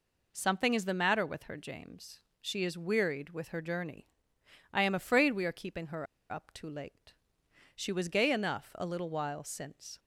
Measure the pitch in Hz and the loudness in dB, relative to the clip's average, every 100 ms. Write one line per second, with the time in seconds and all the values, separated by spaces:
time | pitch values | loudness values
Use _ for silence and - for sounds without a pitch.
0 | _ _ _ - 190 185 247 226 185 185 | _ _ _ -2 0 2 2 2 0 2
1 | 180 220 170 - - 151 151 120 - - | 4 4 0 -4 -8 -10 -10 -12 -12 -16
2 | - - _ _ - 202 180 170 170 220 | -18 -18 _ _ -6 -2 -2 -2 0 2
3 | 185 143 151 170 160 170 165 175 170 - | 2 0 -6 -8 -6 -6 -2 -4 -4 -10
4 | _ _ _ _ _ - _ 202 196 185 | _ _ _ _ _ -20 _ 2 4 2
5 | - 247 294 202 175 - 190 175 160 160 | 6 6 8 4 -2 -2 -10 -8 -8 -8
6 | 147 _ _ - - - 160 147 - _ | -8 _ _ -10 -10 -12 -10 -8 -10 _
7 | - _ _ _ _ _ - - - 185 | -20 _ _ _ _ _ -20 -6 -2 -2
8 | 175 196 269 233 190 123 - - 175 175 | 2 4 4 4 2 -2 -6 -6 -4 -2
9 | 170 156 147 147 147 - 143 - - - | -2 -2 -2 -4 -8 -10 -10 -12 -16 -16